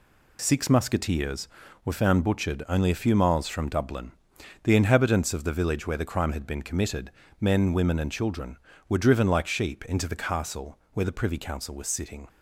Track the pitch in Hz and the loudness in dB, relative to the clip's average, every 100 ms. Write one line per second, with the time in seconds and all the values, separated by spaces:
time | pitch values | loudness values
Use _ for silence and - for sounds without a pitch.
0 | _ _ _ - - 139 - 127 - 127 | _ _ _ -8 0 0 4 2 4 -2
1 | - 82 69 67 - - - - - - | 0 -2 -2 -6 -10 -20 -20 -10 -8 0
2 | 101 92 87 107 - 71 78 90 92 85 | 4 4 4 -2 -4 -6 -2 2 2 2
3 | 117 107 90 82 - - 73 76 67 65 | 2 4 4 2 0 -4 -2 -2 -4 -10
4 | 64 _ _ - - - - 107 101 127 | -12 _ _ -20 -20 -6 4 4 6 4
5 | 123 107 85 82 78 78 85 76 87 78 | 6 2 0 -4 -4 0 -2 -2 -4 -4
6 | 78 92 82 73 69 73 69 85 104 71 | -4 -2 -2 -2 -6 -8 -4 -2 -2 -4
7 | 65 _ - _ 98 98 95 82 90 80 | -10 _ -20 _ 2 4 4 2 2 0
8 | 73 - 113 82 64 64 _ - _ 98 | -2 -4 -4 -4 -10 -14 _ -20 _ 2
9 | 120 120 101 85 - - 82 69 - 95 | 4 4 4 2 0 -4 -4 -6 -4 -4
10 | 82 85 - 82 78 73 71 - _ - | -2 -6 -4 -4 -4 -10 -12 -16 _ -4
11 | 95 - 110 85 - 71 - 71 - - | -2 -2 -4 -4 -6 -8 -10 -10 -6 -6
12 | 78 73 69 _ | -8 -12 -18 _